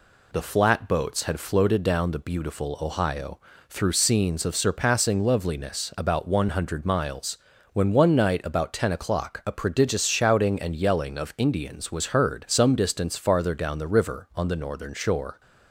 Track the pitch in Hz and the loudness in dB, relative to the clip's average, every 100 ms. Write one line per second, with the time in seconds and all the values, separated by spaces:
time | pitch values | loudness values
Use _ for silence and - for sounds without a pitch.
0 | _ _ _ 85 - 104 107 113 - 87 | _ _ _ -8 -2 2 4 2 0 -2
1 | 67 - - 82 - 98 98 107 90 87 | 0 -4 -4 -4 0 2 4 2 2 0
2 | 87 78 76 87 76 - 73 73 78 92 | 0 -2 -4 -4 -6 -6 -8 -4 -6 -2
3 | 85 71 69 - - - _ - 95 - | -2 -2 -8 -14 -20 -20 _ -2 0 2
4 | - 110 92 82 90 - 104 - 123 120 | 2 4 2 0 -4 0 -2 2 2 2
5 | - 98 107 123 90 73 69 - - - | 2 0 2 0 0 -4 -6 -8 -8 -4
6 | 85 80 - 101 101 92 82 78 78 92 | -2 -2 0 0 2 0 -2 -4 -2 -2
7 | 73 67 - - _ _ _ 101 98 113 | -2 -6 -10 -10 _ _ _ 0 2 4
8 | 170 143 101 90 - 82 78 - 110 85 | 6 6 4 2 -2 -4 -4 -2 -2 -2
9 | - 98 - - - - 98 - 135 107 | -2 -4 -4 -8 -10 -4 -2 2 2 2
10 | - - 113 110 101 98 87 78 95 90 | -2 2 4 4 4 0 -4 0 2 2
11 | 71 71 76 - 135 92 69 80 - 82 | -2 -6 -8 -2 0 0 -6 -10 -8 -6
12 | - 131 101 65 - - 123 120 92 - | 0 2 0 -2 -4 4 4 4 0 0
13 | 87 - - 92 85 80 78 76 78 110 | -4 -2 2 2 2 -2 -4 -4 2 2
14 | 78 67 - - 87 85 71 71 69 69 | 2 -6 -8 -4 -2 -2 -4 -8 -10 -4
15 | - 82 67 - _ _ _ | -2 -2 -2 -12 _ _ _